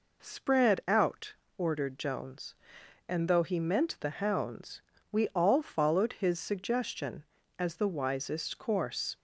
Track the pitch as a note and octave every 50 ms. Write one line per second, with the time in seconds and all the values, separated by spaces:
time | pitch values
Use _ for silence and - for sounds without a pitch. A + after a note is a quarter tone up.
0 | _ _ _ _ - - - - _ - C4+ C4 B3+ A3+ G3 - _ - G3+ A3
1 | F3 C3+ - _ - - - _ _ _ _ - F3+ E3 D#3 D3+ C#3 C#3 C3 -
2 | - C#3+ C3+ B2 C3 C3+ B2+ C#3 - - - _ _ - - - - - - _
3 | _ - F#3 E3+ E3 E3 F3 F3 E3 - F#3 E3+ E3 E3 F3+ A#3 E4 E4 - _
4 | - D3 C#3+ - G3 G#3+ G3+ D3+ A#2 A#2 A#2+ - - - - - _ _ _ _
5 | _ _ - G#3+ A3+ - _ F3+ E3+ F#3+ A#3+ D#4 D4 - - - D3+ D3+ D#3+ F#3
6 | G#3+ A3+ - - G#3 F3+ F3 E3+ - - G#3 F#3 F#3+ - A#3 B3+ A#3+ - - -
7 | D3+ B2+ - D3 - _ _ _ _ _ _ - F3+ F3 - _ G#3 G3+ F3 D3+
8 | C3 C3 C3+ C3+ - - D3+ E3 - - - _ - - G#3+ F#3+ C#3 B2 - -
9 | - - - _